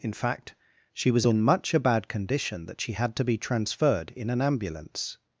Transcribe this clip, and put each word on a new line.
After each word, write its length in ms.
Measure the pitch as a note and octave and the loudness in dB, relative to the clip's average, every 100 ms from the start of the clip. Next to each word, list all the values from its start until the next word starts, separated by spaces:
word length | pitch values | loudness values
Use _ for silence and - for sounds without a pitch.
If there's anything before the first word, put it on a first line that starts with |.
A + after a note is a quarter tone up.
In 120 | A2+ | -6
fact, 420 | G#2 A#2+ - - - _ _ _ | -2 -2 -2 -8 -20 _ _ _
she 180 | - B2+ | 0 2
was 140 | A#2 | 4
in 160 | A#2+ A2 | 4 4
much 320 | A2+ F#3 - | 4 2 2
a 60 | D#3+ | 2
bad 280 | B2+ A2+ - | 4 2 0
condition 580 | G#2 F#2+ D3 - F2+ | -6 -2 -4 -4 -8
that 160 | E2 - | -10 -8
she 120 | - | -8
had 220 | G2+ A#2 | -4 -4
to 80 | A2 | 0
be 140 | B2 A2 | 0 0
transferred 760 | - A#2+ G#2+ - D3+ F#2+ D#2+ | 0 -2 -2 0 2 2 -4
in 180 | - A2+ | -6 -4
an 120 | B2 | 0
ambulance. 760 | C#3 C3+ F#2+ D#2 D#2 - - - _ _ | 0 0 -2 -6 -10 -10 -10 -12 _ _